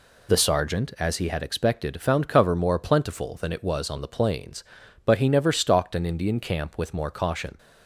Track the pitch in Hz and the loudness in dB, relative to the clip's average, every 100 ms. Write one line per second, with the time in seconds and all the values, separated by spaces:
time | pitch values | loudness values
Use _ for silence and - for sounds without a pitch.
0 | _ - - 87 - 73 76 87 131 - | _ -20 2 2 4 2 0 -2 -4 -2
1 | 82 - 87 80 76 - 113 - 73 - | -4 -2 -4 -4 -6 0 0 0 -6 -4
2 | - 139 147 139 90 87 87 87 - 151 | 0 0 4 4 4 2 2 0 2 2
3 | 147 - 64 - 82 82 95 73 71 71 | 2 -6 -8 -6 -6 -4 -2 -2 -4 -8
4 | 69 - 113 71 - - - - - - | -8 0 0 0 -8 -18 -20 -20 -20 -4
5 | - 107 135 143 160 151 - 90 - 87 | 2 4 4 4 2 0 4 2 2 -4
6 | 87 85 98 113 - 85 73 - 82 82 | -2 -2 -2 -2 -2 -4 -4 -6 -6 -4
7 | 73 - 90 80 - - _ _ | -6 -2 -4 -2 -8 -14 _ _